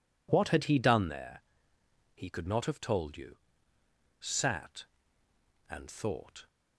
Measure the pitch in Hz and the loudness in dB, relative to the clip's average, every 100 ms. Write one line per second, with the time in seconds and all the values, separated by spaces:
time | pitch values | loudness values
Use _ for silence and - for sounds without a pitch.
0 | _ _ - 165 208 160 - 143 123 117 | _ _ 2 2 4 2 4 4 6 6
1 | 87 69 62 62 _ _ _ _ _ _ | 4 -4 -12 -16 _ _ _ _ _ _
2 | _ - 123 - 85 113 117 147 - 101 | _ -12 -8 -6 -2 -2 -2 -6 0 0
3 | 76 71 64 64 _ _ _ _ _ _ | 0 -10 -14 -18 _ _ _ _ _ _
4 | _ _ - - 139 90 - - - _ | _ _ -4 0 0 -2 -8 -18 -18 _
5 | _ _ _ _ _ _ _ 76 67 - | _ _ _ _ _ _ _ -12 -12 -6
6 | 110 67 50 - - _ _ | -6 -6 -10 -20 -20 _ _